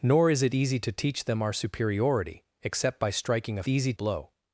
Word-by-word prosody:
Nor 155 +6 +6
is 145 -4 +3
it 130 -1 +3
easy 135 -1 +2
to 110 - -3
teach 140 +7 -2
them 115 -3 -1
our 105 -1 -1
superiority 110 - -1 0.2
except - - -1
by 110 - +1
striking 115 0 -1
a 95 - -5
easy 135 -1 +2
blow. 105 -2 -4
120 Hz, 200 wpm, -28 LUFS, 105-135 Hz, 0.2 s, Nor